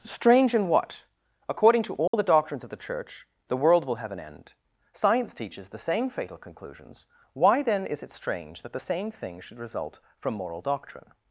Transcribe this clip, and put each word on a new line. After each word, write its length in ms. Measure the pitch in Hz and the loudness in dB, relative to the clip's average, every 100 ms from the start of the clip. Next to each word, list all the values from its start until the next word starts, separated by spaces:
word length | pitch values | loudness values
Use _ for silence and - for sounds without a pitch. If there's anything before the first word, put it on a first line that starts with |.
"Strange 520 | - - 233 247 262 | -14 2 6 8 6
in 120 | 226 185 | 2 4
what? 360 | 160 - - _ _ _ _ - | 2 0 -16 _ _ _ _ -10
According 360 | - 220 240 | 6 6 6
to 100 | 214 | 0
all 240 | - - 214 | -2 0 2
the 80 | |
doctrines 400 | 190 160 151 135 | 4 4 4 -8
of 60 | 117 | -8
the 80 | 104 | -12
Church, 500 | - 80 - - - _ _ | -6 -6 -6 -16 -20 _ _
the 60 | 127 | 2
world 260 | 156 175 | 6 4
will 120 | 139 113 | 4 -4
have 160 | 110 | -4
an 80 | 95 | -8
end. 340 | 76 73 - _ _ _ _ | -10 -16 -20 _ _ _ _
Science 400 | - 196 240 202 | 0 2 2 -2
teaches 340 | - 110 - 95 | -8 -10 -10 -12
the 100 | 107 | -8
same 300 | - 190 254 | -2 -2 -2
fatal 300 | - 90 87 | -6 -8 -10
conclusions. 680 | 95 80 76 69 64 - _ _ _ | -16 -14 -14 -14 -20 -20 _ _ _
Why, 280 | 131 180 247 | 2 4 4
then, 240 | 262 202 190 | 0 -2 -2
is 160 | 147 | -8
it 100 | 131 | -10
strange 500 | - - 92 78 85 | -8 -6 -6 -6 -14
that 100 | - | -10
the 80 | 131 | -10
same 320 | - 175 214 | -6 -6 -6
thing 300 | - 104 87 | -8 -10 -10
should 200 | - 120 | -14 -12
result 400 | 117 104 76 - _ _ | -8 -6 -8 -12 _ _
from 160 | 139 | -6
moral 260 | 107 90 85 | -4 -6 -6
Doctrine? 520 | 135 139 - - - _ _ | -4 -6 -8 -18 -20 _ _